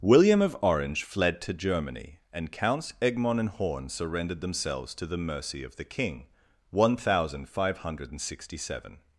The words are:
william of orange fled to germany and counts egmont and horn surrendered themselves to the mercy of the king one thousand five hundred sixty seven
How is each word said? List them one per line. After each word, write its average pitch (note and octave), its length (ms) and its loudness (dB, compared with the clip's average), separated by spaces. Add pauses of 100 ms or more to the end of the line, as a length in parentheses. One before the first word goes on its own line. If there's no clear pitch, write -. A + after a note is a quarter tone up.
william F3+ 380 8
of G3 220 0
orange D2+ 400 2
fled F2 380 0
to G2+ 120 -6
germany D#2 680 -4 (120)
and E2 180 -6
counts C3 520 -2
egmont A#2+ 360 2
and A2 120 0
horn C#2 400 -4
surrendered E2+ 500 -4
themselves D2 540 -4
to - 100 -8
the F2 140 -4
mercy D2 440 -6
of C2 140 -12
the D2+ 80 -10
king C#2+ 400 -6 (460)
one A2+ 260 4
thousand D#2+ 540 0
five F#2+ 280 -2
hundred D2+ 400 -8
sixty - 340 -10
seven B1+ 480 -10 (180)